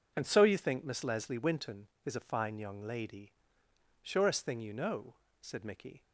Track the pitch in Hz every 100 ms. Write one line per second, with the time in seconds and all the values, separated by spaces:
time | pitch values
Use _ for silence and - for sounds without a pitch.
0 | _ - 139 208 208 196 - 131 143 120
1 | 135 113 - 120 156 160 - 101 104 _
2 | - 104 - 120 107 107 104 101 104 120
3 | 107 98 101 _ _ _ _ _ _ _
4 | - 185 202 - - 120 107 107 190 160
5 | - - _ _ - 120 107 95 - -
6 | _